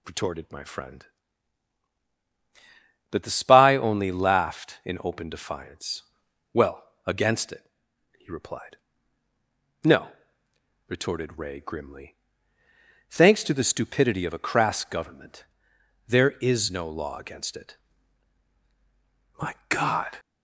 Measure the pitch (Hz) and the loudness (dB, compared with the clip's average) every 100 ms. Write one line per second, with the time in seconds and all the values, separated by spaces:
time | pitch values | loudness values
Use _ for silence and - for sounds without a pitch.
0 | - - 98 82 78 71 73 - 65 67 | -12 -4 -4 -4 -10 -16 -12 -12 -14 -18
1 | - _ _ _ _ _ _ _ _ _ | -20 _ _ _ _ _ _ _ _ _
2 | _ _ _ _ _ - - - _ _ | _ _ _ _ _ -20 -20 -20 _ _
3 | _ 107 - - - 131 135 135 117 104 | _ -6 -2 -4 8 10 10 6 0 0
4 | 98 90 95 95 80 - - - - 87 | -2 0 2 2 0 -8 -18 -14 -10 -6
5 | 90 87 82 - - 71 69 71 - - | -6 -8 -10 -12 -10 -12 -12 -14 -10 -10
6 | _ _ _ _ _ 113 104 - - _ | _ _ _ _ _ 2 2 0 -20 _
7 | - 95 107 113 - - _ _ _ _ | -6 0 0 0 -6 -10 _ _ _ _
8 | _ _ - 82 - - - - _ _ | _ _ -16 -14 -12 -14 -14 -20 _ _
9 | _ _ _ _ _ _ _ _ 156 135 | _ _ _ _ _ _ _ _ 4 4
10 | - - _ _ _ _ _ _ _ - | 2 -20 _ _ _ _ _ _ _ -8
11 | - 85 76 78 73 71 - 80 69 67 | -6 -6 -8 -10 -10 -10 -10 -12 -12 -18
12 | 69 _ _ _ _ _ _ _ _ _ | -20 _ _ _ _ _ _ _ _ _
13 | _ - 175 214 - 139 123 - 113 - | _ 6 6 6 0 0 0 0 -2 2
14 | 123 95 85 82 - 117 110 - - 85 | 2 2 -4 -6 0 2 2 0 -4 -6
15 | 82 69 - - - _ _ _ _ _ | -6 -14 -20 -20 -20 _ _ _ _ _
16 | - 123 139 - 123 120 90 90 82 78 | 0 4 4 2 0 0 0 -4 -6 -6
17 | 76 - - - - - - - _ _ | -6 -8 -14 -10 -10 -12 -18 -20 _ _
18 | _ _ _ _ _ _ _ _ _ _ | _ _ _ _ _ _ _ _ _ _
19 | _ _ _ - - - _ - - 82 | _ _ _ -8 -8 -8 _ -2 0 -2
20 | - - _ _ | -6 -12 _ _